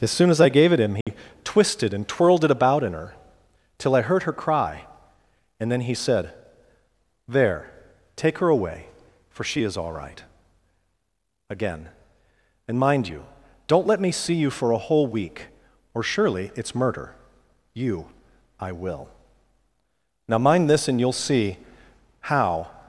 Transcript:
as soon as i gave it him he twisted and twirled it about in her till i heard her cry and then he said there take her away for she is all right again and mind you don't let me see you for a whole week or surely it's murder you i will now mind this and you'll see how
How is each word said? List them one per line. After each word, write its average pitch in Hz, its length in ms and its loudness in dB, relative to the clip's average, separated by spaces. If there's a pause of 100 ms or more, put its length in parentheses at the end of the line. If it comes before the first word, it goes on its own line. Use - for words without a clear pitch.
as 113 80 -2
soon 180 220 4
as 156 100 4
i 139 80 8
gave 151 240 6
it 151 60 2
him 104 160 0
he 104 180 -6 (300)
twisted 151 500 0
and 101 140 -8
twirled 175 360 4
it 151 80 4
about 131 320 4
in 95 100 -4
her 80 200 -12 (640)
till 135 180 2
i 127 60 6
heard 180 220 0
her 165 100 -4
cry 120 520 -2 (760)
and 113 120 -4
then 123 100 0
he 123 120 -4
said 107 400 -2 (920)
there 113 440 0 (440)
take 160 240 -2
her 180 100 2
away 90 380 0 (420)
for - 140 -12
she - 200 -4
is 98 140 -4
all 85 140 -6
right 71 320 -14 (1300)
again 90 380 -6 (760)
and 117 120 -2
mind 135 280 2
you 78 180 -12 (440)
don't 170 200 2
let 208 120 2
me 185 100 0
see - 240 -4
you 151 160 0
for 120 220 -2
a 113 60 2
whole 151 280 2
week 107 420 -6 (460)
or 113 80 -4
surely 107 540 -2
it's - 180 -10
murder - 420 -4 (580)
you 110 320 -4 (520)
i 92 140 -8
will 85 380 -10 (1200)
now 113 80 2
mind 147 320 4
this 147 180 2
and 127 100 0
you'll 123 140 0
see 113 460 -2 (640)
how 92 480 -2 (180)